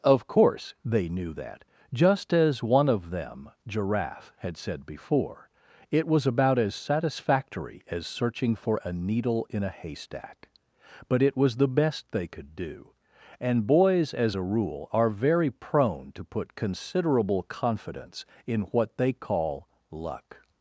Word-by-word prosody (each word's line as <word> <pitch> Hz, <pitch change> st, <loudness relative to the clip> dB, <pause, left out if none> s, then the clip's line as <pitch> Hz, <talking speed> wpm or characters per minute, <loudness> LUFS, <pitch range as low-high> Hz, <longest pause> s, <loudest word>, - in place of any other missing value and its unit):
Of 135 Hz, -4 st, +6 dB
course -, -, +4 dB
they 110 Hz, -7 st, 0 dB
knew 85 Hz, -2 st, -5 dB
that, -, -, -12 dB, 0.3 s
just 185 Hz, +2 st, +4 dB
as 155 Hz, -7 st, +4 dB
one 135 Hz, +5 st, +5 dB
of 95 Hz, -9 st, 0 dB
them, 80 Hz, -5 st, -9 dB, 0.2 s
Giraffe, 105 Hz, -1 st, -3 dB
had -, -, -8 dB
said -, -, -7 dB
before, -, -, -3 dB, 0.4 s
it 160 Hz, +2 st, +2 dB
was 155 Hz, -3 st, +3 dB
about 130 Hz, 0 st, +4 dB
as 110 Hz, -4 st, +2 dB
satisfactory 145 Hz, -2 st, -2 dB
as 85 Hz, -1 st, -6 dB
searching 120 Hz, 0 st, -1 dB
for 110 Hz, +1 st, -1 dB
a 90 Hz, -, -6 dB
needle 115 Hz, +6 st, -1 dB
in 105 Hz, -4 st, -3 dB
a 95 Hz, -, -3 dB
haystack. 75 Hz, -6 st, -13 dB, 0.6 s
But 125 Hz, +1 st, +3 dB
it 140 Hz, 0 st, +4 dB
was 135 Hz, -3 st, +3 dB
the 140 Hz, +1 st, +5 dB
best 150 Hz, +3 st, 0 dB
they 90 Hz, -5 st, -3 dB
could 75 Hz, 0 st, -17 dB
do. -, -, -11 dB, 0.5 s
And 120 Hz, -3 st, +1 dB
boys 175 Hz, -1 st, +5 dB
as 110 Hz, -5 st, 0 dB
a 95 Hz, -, -2 dB
rule, 100 Hz, +3 st, -3 dB
are 115 Hz, +1 st, +4 dB
very 145 Hz, +8 st, +2 dB
prone 100 Hz, -, 0 dB
to -, -, -13 dB
put -, -, -7 dB
considerable 110 Hz, -, 0 dB
confidence 115 Hz, +3 st, -5 dB, 0.2 s
in 110 Hz, -3 st, -1 dB
what 110 Hz, +3 st, -1 dB
they 130 Hz, +1 st, +2 dB
call 80 Hz, -9 st, -3 dB, 0.2 s
"luck." 80 Hz, +1 st, -11 dB
115 Hz, 150 wpm, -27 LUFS, 95-140 Hz, 0.6 s, Of